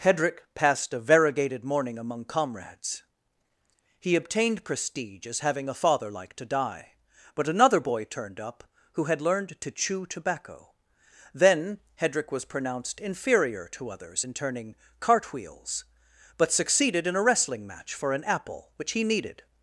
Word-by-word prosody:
Hedrick 175 -3 +3
passed 145 -3 +2
a - - -4
variegated 140 -1 +4
morning 135 -4 -2
among 115 0 -8
comrades. 150 -5 -4 1.0
He 175 -1 +2
obtained 215 +6 +1
prestige 120 - -5
as 115 +3 -3
having 140 -2 -1
a 135 - -5
father - - +2
like 95 -3 -13
to - - -10
die, - - -4 0.4
but 150 0 -1
another 240 +12 +7
boy 110 -3 -3
turned 100 -2 -10
up - - -11 0.3
who 160 - -1
had 160 -1 0
learned 180 0 -1
to - - -6
chew 190 -1 -2
tobacco. 175 -2 -6 0.6
Then 190 +2 +5 0.2
Hedrick 155 -2 -1
was 130 -1 -5
pronounced 125 -3 -5
inferior 190 - +1
to - - -9
others - - -4
in 125 0 -11
turning 120 -6 -6 0.3
"cartwheels," 235 - 0 0.5
but - - +3
succeeded 240 - +4
in 180 +1 0
a 195 - +3
wrestling 210 - +3
match 95 -3 -11
for 140 -2 -2
an 135 +2 -3
apple, - - -4
which - - -4
he 225 -1 +1
needed. 220 -3 -2
150 Hz, 155 wpm, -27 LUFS, 125-185 Hz, 1.0 s, another